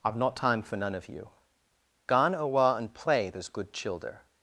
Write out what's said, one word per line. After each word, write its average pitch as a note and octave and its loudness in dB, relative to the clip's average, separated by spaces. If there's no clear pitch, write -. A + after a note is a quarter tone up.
"I've A2 -2
not A#2+ 0
time A#2+ 2
for - -6
none G2 -2
of F2+ -8
you. - -12
Gan C#3 4
awa' C3+ 4
and A2+ -8
play, A#2+ 2
there's F#2 -8
good G2 -8
childer - -8